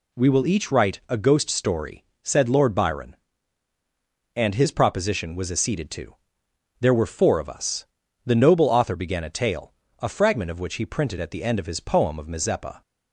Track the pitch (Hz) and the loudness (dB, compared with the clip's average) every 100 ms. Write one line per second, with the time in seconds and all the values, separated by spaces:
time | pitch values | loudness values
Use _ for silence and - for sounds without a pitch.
0 | _ - 131 135 131 202 - 131 104 - | _ 2 4 4 2 0 2 2 2 0
1 | _ 120 131 147 - - 113 82 76 - | _ 0 4 4 2 -4 -2 -4 -6 -12
2 | _ _ - 151 120 135 135 98 90 71 | _ _ -2 0 2 4 2 2 -2 -2
3 | 65 - _ _ _ _ _ _ _ _ | -10 -18 _ _ _ _ _ _ _ _
4 | _ _ _ - 107 101 143 - 120 98 | _ _ _ -2 -2 2 0 2 2 2
5 | 92 101 85 87 90 85 - 92 76 - | -4 -4 -6 -8 -6 -4 -4 -4 -8 -12
6 | 58 _ _ _ _ _ _ _ 123 117 | -14 _ _ _ _ _ _ _ 2 2
7 | 104 - 180 87 67 60 - - - _ | 0 2 2 2 -4 -10 -8 -8 -12 _
8 | _ _ 120 117 139 175 139 120 117 87 | _ _ 0 4 6 6 4 2 0 -4
9 | 87 87 78 - 120 80 - _ _ _ | -4 -6 -6 -4 -4 -4 -10 _ _ _
10 | 117 - 208 156 85 85 90 - 110 - | -10 0 0 2 -4 -6 -8 -6 -6 -4
11 | 139 90 85 87 104 110 87 80 - 185 | -4 -4 -8 -6 -4 -4 -4 -10 -2 0
12 | 95 78 76 82 110 95 76 - _ _ | 0 -4 -8 -6 -4 -4 -8 -16 _ _
13 | _ | _